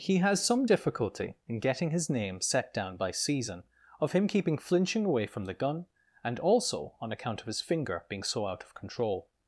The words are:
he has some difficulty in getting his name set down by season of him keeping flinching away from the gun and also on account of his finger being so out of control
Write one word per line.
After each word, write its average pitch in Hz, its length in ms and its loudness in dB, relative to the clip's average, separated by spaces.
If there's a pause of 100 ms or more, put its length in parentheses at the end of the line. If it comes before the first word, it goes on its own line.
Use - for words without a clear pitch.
he 190 140 4
has 196 260 4
some 247 220 4
difficulty 151 720 0 (140)
in 117 100 -2
getting 135 320 0
his 165 180 0
name 101 300 -2
set - 340 -2
down 95 220 -4
by 92 160 -2
season 113 520 -2 (360)
of 151 140 0
him 196 160 4
keeping 170 280 2
flinching 185 460 2
away 127 240 2
from - 160 -6
the 92 100 -6
gun 156 340 -4 (360)
and 120 160 -4
also 170 640 2
on 113 100 -6
account 110 300 -4
of - 60 -10
his 110 120 -4
finger 120 480 -2
being 98 160 -8
so 107 240 -2
out 92 160 -6
of - 100 -20
control 101 540 -4 (200)